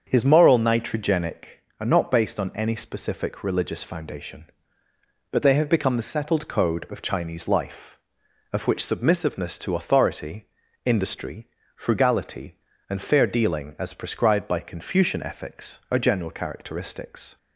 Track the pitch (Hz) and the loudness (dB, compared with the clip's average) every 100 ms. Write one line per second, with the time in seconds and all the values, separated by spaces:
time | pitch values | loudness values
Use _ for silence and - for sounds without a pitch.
0 | _ 127 127 160 165 123 113 113 - 113 | _ 2 6 8 8 6 4 0 0 -4
1 | 101 92 85 - - - _ _ 110 165 | 0 0 0 -6 -18 -20 _ _ 2 2
2 | - 120 110 - 95 - 110 110 - - | 4 2 2 -2 -2 -2 -2 -2 -2 -2
3 | - - 85 - 101 92 85 85 - 82 | -2 -2 -6 -4 -2 0 0 -2 -4 -6
4 | 78 73 - 76 78 _ _ _ _ _ | -8 -10 -12 -16 -20 _ _ _ _ _
5 | _ _ _ 123 139 139 147 160 139 120 | _ _ _ 2 2 2 2 0 2 0
6 | - 151 143 160 - - 87 85 - 104 | 0 0 0 -2 0 0 0 0 -6 -10
7 | - 92 82 82 - 95 67 - - _ | -4 -4 -4 -6 0 0 0 -14 -20 _
8 | _ _ _ _ _ - - - - 98 | _ _ _ _ _ -2 0 0 0 2
9 | 123 175 147 - 87 - - 85 - 139 | 2 2 0 -2 -4 -4 -2 -4 2 2
10 | 104 - 76 101 _ _ _ _ - 113 | 4 0 -8 -10 _ _ _ _ 0 0
11 | 92 - 65 87 - _ _ _ - 107 | 0 -2 -8 -10 -16 _ _ _ -2 2
12 | 127 113 - - 76 _ _ _ _ 98 | 2 2 -2 -8 -12 _ _ _ _ -8
13 | - 147 117 120 107 78 71 - 92 - | 2 2 4 2 0 0 -8 -8 -8 -6
14 | - - 113 104 - 87 - 85 - 185 | -10 0 2 2 0 -4 -4 -12 -2 0
15 | 185 92 73 - 69 - - - _ 123 | 2 -2 -8 -10 -12 -8 -8 -8 _ 0
16 | 123 98 82 - 80 73 - 82 87 - | 0 0 -4 -6 -8 -8 -8 -6 -4 -6
17 | - - - - _ | -10 -10 -10 -10 _